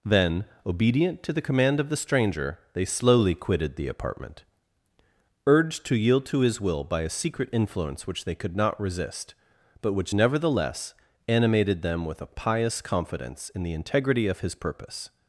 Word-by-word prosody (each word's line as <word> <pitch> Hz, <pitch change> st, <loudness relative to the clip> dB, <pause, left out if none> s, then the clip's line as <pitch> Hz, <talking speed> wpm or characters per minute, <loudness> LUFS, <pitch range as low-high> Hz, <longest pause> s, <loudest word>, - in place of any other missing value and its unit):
Then, 95 Hz, -3 st, +3 dB, 0.2 s
obedient 120 Hz, -, +2 dB
to 170 Hz, -, -3 dB
the 160 Hz, -, -1 dB
command 135 Hz, 0 st, +3 dB
of 150 Hz, 0 st, -1 dB
the 150 Hz, -, -1 dB
stranger, 95 Hz, -, 0 dB, 0.2 s
they 90 Hz, +1 st, -1 dB
slowly 115 Hz, -1 st, +5 dB
quitted 75 Hz, -3 st, -2 dB
the -, -, -5 dB
apartment -, -, -8 dB, 1.0 s
urged 160 Hz, +3 st, +5 dB
to 130 Hz, -, +1 dB
yield 125 Hz, +4 st, +4 dB
to 140 Hz, -2 st, 0 dB
his 120 Hz, -2 st, +3 dB
will 85 Hz, -8 st, -2 dB
by 80 Hz, +2 st, -2 dB
a 80 Hz, -, -3 dB
secret 150 Hz, -, -3 dB
influence 100 Hz, -, -2 dB
which -, -, -6 dB
they -, -, -5 dB
could 85 Hz, -, -7 dB
not 105 Hz, +1 st, +1 dB
resist, 90 Hz, -3 st, -5 dB, 0.5 s
but -, -, 0 dB
which 95 Hz, 0 st, -3 dB
nevertheless 130 Hz, +8 st, +1 dB, 0.4 s
animated 110 Hz, -6 st, +3 dB
them 85 Hz, -1 st, -2 dB
with 80 Hz, 0 st, -8 dB
a -, -, -9 dB
pious 115 Hz, 0 st, -1 dB
confidence 65 Hz, -9 st, -5 dB
in 90 Hz, -, -6 dB
the 85 Hz, -1 st, -4 dB
integrity 130 Hz, -, +1 dB
of 95 Hz, -, -2 dB
his -, -, -4 dB
purpose. -, -, -8 dB
110 Hz, 170 wpm, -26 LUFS, 90-130 Hz, 1.0 s, slowly